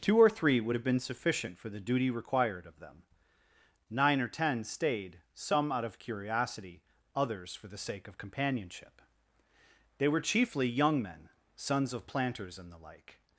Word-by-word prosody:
Two 210 +3 +4
or 225 -2 +11
three 155 - +4
would 115 +1 -1
have 120 0 -2
been 125 -1 +3
sufficient 130 - -2
for - - -11
the 105 -1 -10
duty 125 +5 +2
required 115 -6 0
of 80 -2 -20
them. - - -19 0.9
Nine 140 +3 +4
or 120 - -2
ten 150 -8 0
stayed 100 -4 -2 0.2
some 150 0 +1
out 120 - -1
of 115 -4 -7
curiosity, 110 -4 -4 0.3
others 105 -10 -2
for 105 - -12
the 105 +1 -14
sake 100 0 -7
of 100 - -16
companionship. 110 -2 -5 1.0
They 140 - +3
were 160 +2 +2
chiefly 210 - +2
young 145 +3 +3
men 85 -5 -12 0.3
sons 140 -2 0
of 120 - -7
planters 120 -9 -4
and 90 -2 -16
the 85 - -19
like. 80 0 -20
120 Hz, 170 wpm, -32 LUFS, 100-140 Hz, 1.0 s, or